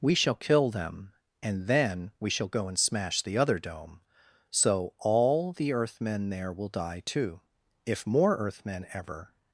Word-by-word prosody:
We 150 +6 +4
shall - - +4
kill 145 -4 +4
them 95 -1 -8 0.3
and 95 -3 -4
then 105 -10 +2
we 105 - -3
shall 110 - 0
go 100 0 -3
and 95 -1 -9
smash 100 -3 +3
the 105 +1 -4
other 140 +2 +3
dome 85 +1 -13 0.5
so 95 -3 +3
all 130 +11 +3
the 150 -4 -2
Earthmen 115 -4 -3
there 95 -1 -5
will 100 +3 -7
die 85 -2 -6
too. 80 - -3 0.5
If - - -3
more - - +4
Earthmen 100 -2 -6
ever - - -11
100 Hz, 165 wpm, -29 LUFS, 90-120 Hz, 0.5 s, We